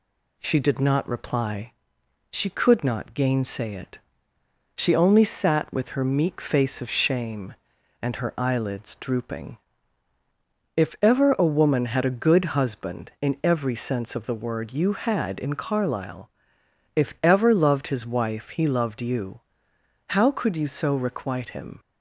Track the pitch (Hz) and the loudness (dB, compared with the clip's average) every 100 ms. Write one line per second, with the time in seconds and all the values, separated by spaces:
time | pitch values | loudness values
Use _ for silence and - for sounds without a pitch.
0 | _ _ _ _ - 156 139 135 139 139 | _ _ _ _ -2 2 2 2 2 0
1 | - 117 - 120 110 104 120 _ _ _ | -2 -8 -4 -2 -2 -6 -10 _ _ _
2 | _ _ _ - 196 - - 226 135 110 | _ _ _ -6 -6 0 2 4 2 -4
3 | - - 135 135 127 - 113 98 85 - | -6 -2 2 2 0 -4 -6 -8 -12 -20
4 | _ _ _ _ _ _ _ - - 151 | _ _ _ _ _ _ _ -2 2 4
5 | 180 208 214 - 175 151 - - - - | 6 6 4 2 2 2 0 -6 -4 -2
6 | 131 139 170 - - 143 135 - 120 - | 0 2 0 -2 0 2 2 -2 -6 -2
7 | - 127 117 107 95 - _ _ _ _ | 0 -2 -4 -8 -10 -14 _ _ _ _
8 | 120 - 127 - 123 123 107 98 - - | -6 -4 -6 -2 0 0 -2 -4 -8 -8
9 | - 127 - 76 67 120 _ _ _ _ | -2 -2 -2 -10 -10 -14 _ _ _ _
10 | _ _ _ _ _ _ _ - 151 - | _ _ _ _ _ _ _ 0 0 4
11 | 214 247 277 269 170 147 151 131 120 127 | 4 4 4 4 2 4 4 2 0 0
12 | 131 123 160 175 180 135 131 - 92 87 | -2 0 4 4 2 0 -2 -4 -10 -10
13 | - _ 143 139 170 165 135 117 - 127 | -14 _ -2 0 0 0 -2 -4 -4 -4
14 | 117 117 107 113 117 113 113 135 185 202 | -4 -6 -6 -6 -4 -6 -6 -2 -2 -2
15 | - 202 101 95 139 143 - 214 196 107 | -2 -2 -4 -4 -6 -6 -4 -2 0 -2
16 | 92 92 98 _ _ _ _ _ _ - | -6 -14 -18 _ _ _ _ _ _ -2
17 | 143 - 165 196 233 214 147 143 - 131 | -2 2 4 6 4 4 4 2 0 -4
18 | 117 120 113 110 - - 156 127 117 107 | -2 -2 -2 -4 -8 -2 0 2 -2 -4
19 | 120 123 95 113 _ _ _ _ _ _ | -4 -4 -4 -12 _ _ _ _ _ _
20 | - 190 240 269 226 165 147 - 147 139 | -4 2 2 2 -2 0 -2 0 0 0
21 | 123 - - 127 120 - - 104 _ _ | -2 -4 -6 -6 -6 -10 -12 -16 _ _